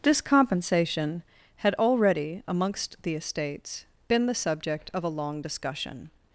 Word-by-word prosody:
This 295 0 +6
compensation 175 - +3 0.4
had 205 -1 +2
already, 200 -8 +3
amongst 185 +2 -2
the 170 -4 -2
estates, 155 -2 -6 0.2
been 235 +1 +4
the 245 - +1
subject 155 -5 -2
of 185 -1 -3
a 170 - 0
long 150 -1 -5
discussion. 145 -2 -6
170 Hz, 130 wpm, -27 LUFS, 155-205 Hz, 0.4 s, This